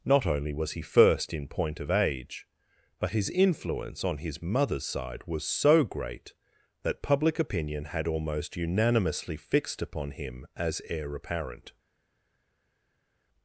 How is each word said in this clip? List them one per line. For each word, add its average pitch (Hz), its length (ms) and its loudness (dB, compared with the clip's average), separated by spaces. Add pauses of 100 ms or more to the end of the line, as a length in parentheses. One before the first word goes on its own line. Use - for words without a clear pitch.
Not 135 220 4
only 73 280 2
was 78 180 -2
he 82 100 -6
first 92 520 6
in 73 140 -4
point 78 320 -2
of 76 120 -4
age, 80 560 0 (500)
but - 120 -2
his 107 200 0
influence 80 760 0
on 85 140 0
his 78 240 -6
mother's 95 440 0
side 64 400 -6
was 80 200 -4
so 151 380 4
great 62 500 -8 (480)
that - 200 -2
public 147 360 2
opinion 76 480 -2
had 80 220 -2
almost 78 480 -2
unanimously 90 800 0
fixed - 460 -2
upon 73 300 -6
him 65 340 -10 (100)
as 82 320 -2
heir 76 260 -4
apparent. 69 580 -6 (1700)